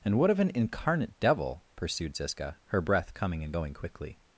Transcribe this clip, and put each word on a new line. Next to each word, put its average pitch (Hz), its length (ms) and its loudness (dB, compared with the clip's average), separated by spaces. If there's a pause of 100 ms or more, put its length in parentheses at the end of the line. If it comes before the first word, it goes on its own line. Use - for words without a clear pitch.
"And 104 140 2
what 165 120 6
of 202 100 4
an 196 160 4
incarnate 170 640 0
devil?" 87 440 2 (120)
pursued 80 400 -4
Ziska, 71 500 -6
her 98 160 0
breath 87 320 2
coming 85 300 -2
and 76 100 -6
going 78 220 -4
quickly. - 460 -10 (180)